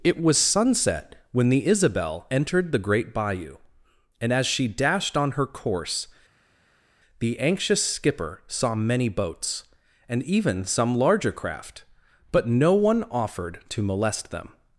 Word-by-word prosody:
It 175 Hz, -1 st, +3 dB
was 160 Hz, -3 st, +5 dB
sunset 235 Hz, +4 st, +3 dB, 0.2 s
when 125 Hz, 0 st, +3 dB
the 135 Hz, +4 st, +2 dB
Isabel 165 Hz, -, +1 dB
entered 170 Hz, +6 st, +1 dB
the 130 Hz, -, +2 dB
great 105 Hz, +3 st, -1 dB
bayou; 100 Hz, -7 st, -5 dB, 0.6 s
and 115 Hz, +1 st, -1 dB
as 130 Hz, 0 st, +2 dB
she 130 Hz, 0 st, +1 dB
dashed 140 Hz, -, 0 dB
on 145 Hz, -1 st, +1 dB
her 140 Hz, 0 st, -1 dB
course, -, -, -4 dB, 1.1 s
the 115 Hz, +1 st, -2 dB
anxious 195 Hz, +7 st, +2 dB
skipper 155 Hz, -7 st, -1 dB
saw 125 Hz, -4 st, -1 dB
many 120 Hz, +3 st, 0 dB
boats, 105 Hz, -, -4 dB, 0.5 s
and 120 Hz, +1 st, -2 dB
even 175 Hz, -, 0 dB
some 120 Hz, +6 st, +1 dB
larger 130 Hz, -, +3 dB
craft, -, -, -10 dB, 0.5 s
but 115 Hz, -, +2 dB
no 150 Hz, +10 st, +5 dB
one 220 Hz, +2 st, +3 dB
offered 95 Hz, -8 st, -6 dB
to 110 Hz, -, -4 dB
molest 105 Hz, +2 st, -2 dB
them. -, -, -10 dB
125 Hz, 140 wpm, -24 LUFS, 110-170 Hz, 1.1 s, was